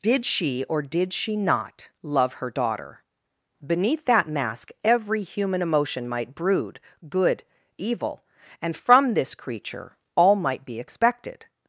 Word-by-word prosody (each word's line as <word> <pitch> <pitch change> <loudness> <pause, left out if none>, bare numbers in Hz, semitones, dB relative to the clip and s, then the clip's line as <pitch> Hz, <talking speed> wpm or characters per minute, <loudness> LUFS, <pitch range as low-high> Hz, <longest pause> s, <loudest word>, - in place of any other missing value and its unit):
Did 235 +4 +2
she 135 - +2
or 155 -1 -1
did 170 +6 -2
she 215 +3 -1
not 205 -3 -1
love 135 -5 +1
her 125 - -6
daughter? 115 -3 -4 0.6
Beneath 205 - 0
that 230 -10 +4
mask 120 -7 -4
every 220 -2 +2
human 190 0 -3
emotion 145 -7 0
might 120 +2 -5
brood 190 +5 -1 0.3
good 185 +3 +1 0.4
evil; 230 +5 -4 0.4
and 165 -2 -3
from 250 - +6
this 130 - 0
creature 115 -5 -10 0.2
all 180 +4 +8
might 135 -10 -2
be 120 -3 -8
expected. 240 - -1
175 Hz, 140 wpm, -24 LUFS, 135-215 Hz, 0.6 s, all